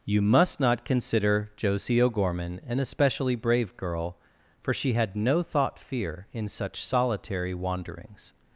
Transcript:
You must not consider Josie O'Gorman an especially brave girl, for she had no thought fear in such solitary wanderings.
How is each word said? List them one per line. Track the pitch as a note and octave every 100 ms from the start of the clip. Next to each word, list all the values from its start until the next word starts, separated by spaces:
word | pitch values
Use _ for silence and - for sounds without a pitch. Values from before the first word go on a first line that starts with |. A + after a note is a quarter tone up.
You | - G#2
must | G2+ B2+ F3+ -
not | C3 A#2+
consider | - B2+ - A2+ G#2 G#2 G#2
Josie | - G2+ G2+ - A#2+
O'Gorman | B2 G#2+ F#2+ F2 F2 F2+ B2+
an | B2
especially | C3+ - C#3 - C3
brave | B2 A#2 A#2+ G#2+ -
girl, | F#2 E2 E2+ - _ _ _ _
for | -
she | B2+ C3+
had | A#2 A2
no | G2+ A2+ E3
thought | E3+ D3 C3 -
fear | - C3 F2+ D#2+ -
in | - G#2
such | - G2+ -
solitary | - B2+ B2+ G#2 - F#2+ F2+
wanderings. | F2+ F2+ F2+ F2+ E2+ - G2+ - _ _